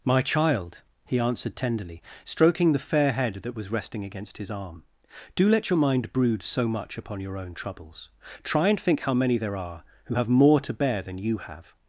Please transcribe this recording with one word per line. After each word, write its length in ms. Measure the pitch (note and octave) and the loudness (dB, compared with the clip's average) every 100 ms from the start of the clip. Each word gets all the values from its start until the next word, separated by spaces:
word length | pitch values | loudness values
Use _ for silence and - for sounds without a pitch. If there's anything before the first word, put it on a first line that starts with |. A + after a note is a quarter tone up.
"My 200 | - C3 | 2 2
child," 580 | - D#3 D#3+ A#2 F2 - _ _ | 2 0 2 0 -4 -16 _ _
he 140 | _ B2 | _ -2
answered 360 | A#2+ A#2+ A2 | 0 -2 -6
tenderly, 460 | - A#2+ A2+ F2+ E2+ - - | -4 -2 -2 -6 -14 -18 -20
stroking 460 | - - D#3+ E3+ F3 | -12 4 4 6 2
the 80 | D3 | 2
fair 320 | - D3+ C#3+ | 0 2 2
head 240 | A#2+ B2 G2+ | 0 -4 -4
that 120 | A#2+ | -8
was 140 | A#2 G2 | -8 -4
resting 340 | A2 - A2 | -4 -4 -8
against 340 | G2 G2 G#2 - | -8 -10 -12 -10
his 120 | G2+ | -8
arm, 340 | G#2 F#2 E2 _ _ _ - - | -6 -8 -12 _ _ _ -20 -10
"do 120 | - G3+ | 2 4
let 220 | G#3+ - | 4 2
your 80 | F3 | 2
mind 340 | C#3+ C3 A#2 | 4 2 0
brood 300 | C3 B2 G#2+ | 0 2 0
so 260 | - - A#2 | -4 -2 -2
much 300 | A2 - - | -2 -6 -12
upon 240 | - G2 | -8 -8
your 160 | G2 F#2+ | -6 -8
own 160 | F#2 | -8
troubles; 560 | E2+ G#2 F#2 E2 - - _ - - | -8 -10 -10 -16 -18 -20 _ -20 -12
try 240 | - D3+ F3+ | -2 2 2
and 120 | G#3 | 2
think 220 | - D3+ | 2 2
how 120 | - | 2
many 240 | B2+ B2+ A#2 | 2 2 0
there 180 | G#2+ | -2
are 280 | G2 F2 E2+ - _ | -6 -8 -10 -18 _
who 100 | - | -4
have 140 | A#2 A2+ | -2 4
more 320 | B2 C#3+ D3 | 8 8 6
to 100 | C#3+ | 2
bear 300 | A2+ C#3 G#2 | -2 0 -2
than 160 | F#2+ F#2 | -4 -4
you 200 | G#2+ G#2+ | -2 -2
have." 360 | - D#2+ - _ | -6 -14 -18 _